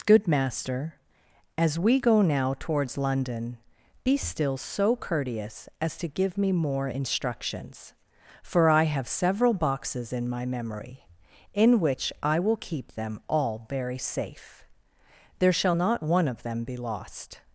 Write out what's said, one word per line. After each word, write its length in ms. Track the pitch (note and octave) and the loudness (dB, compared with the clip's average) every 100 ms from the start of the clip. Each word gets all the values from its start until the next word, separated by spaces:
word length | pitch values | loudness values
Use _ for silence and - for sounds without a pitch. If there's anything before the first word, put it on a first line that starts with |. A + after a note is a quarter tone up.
| - | 8
Good 200 | G#3+ G3 | 6 6
master, 680 | C#3+ C3+ - - B2+ D#3+ - _ _ _ _ _ - | 2 2 -4 -6 -4 -6 -10 _ _ _ _ _ 0
as 180 | E3 D3+ | 0 2
we 220 | G3 C4 | 2 4
go 240 | A#3+ A3 | 4 4
now 320 | F#3 C#3+ C3 C3+ | 4 2 0 -2
towards 400 | - D3 C3+ - | -2 -2 -2 -2
London, 600 | C3+ C3+ C3 A#2 A#2 A#2+ _ _ _ _ | 0 0 -2 -4 -6 -10 _ _ _ _
be 140 | - C#4 | 0 0
still 400 | - - C#3+ C3+ | -2 -2 -2 -2
so 380 | - - G3+ | -6 0 0
courteous 760 | A#3+ - D#3+ C3 A2+ G#2+ - - _ | 0 -2 -2 -2 -4 -6 -12 -20 _
as 160 | D#3+ - | -6 -4
to 100 | D#3+ | -6
give 320 | E3 F#3+ G3 | -2 -2 0
me 120 | G3 | 0
more 360 | F3+ D#3 C3+ C3+ | 2 0 -2 -2
instructions; 1040 | C3+ C3 - B2+ A#2 - F#2+ - - - _ _ _ - - | -4 -4 -2 -4 -4 -8 -8 -10 -16 -20 _ _ _ -20 -20
for 260 | - F3 D#3+ | -2 4 6
I 180 | D#3 | 6
have 220 | D#3+ C#3+ B2 | 4 0 -4
several 460 | - F3+ G3 A#3+ | -2 -2 2 2
boxes 580 | G3+ D3 C3+ - B2+ A#2 | 2 0 -2 -6 -8 -6
in 160 | B2 B2 | -4 -4
my 160 | B2 | -4
memory, 580 | B2 B2 A#2 G#2+ - C3 _ - _ - - | -4 -4 -6 -8 -12 -16 _ -20 _ -20 -8
in 260 | G3+ A#3 A#3 | 4 6 6
which 320 | D#3+ C3 - - | 2 0 -6 -4
I 160 | D3 D#3+ | 0 2
will 180 | G3 A3 | 0 -2
keep 380 | - D3+ B2 | -4 -6 -6
them 260 | - A2 G#2+ - | -8 -6 -8 -2
all 380 | D#3 B2+ A2 A2+ | 0 0 -4 -6
very 300 | C3+ B2+ B2+ | -4 -4 -6
safe, 680 | - - A2 - - - - - _ _ _ - _ _ | -6 -6 -6 -10 -20 -20 -20 -20 _ _ _ -20 _ _
there 120 | F#3 | 2
shall 240 | F3 F#3+ | 4 2
not 300 | E3+ F#3 A#3 | 2 2 0
one 260 | D#3 F3 D3+ | 2 2 2
of 140 | A#2 | -2
them 220 | A#2 A#2 A#2 | -4 -4 -4
be 100 | B2 | -6
lost. 640 | A#2+ G#2 - - - - _ | -4 -6 -8 -14 -16 -20 _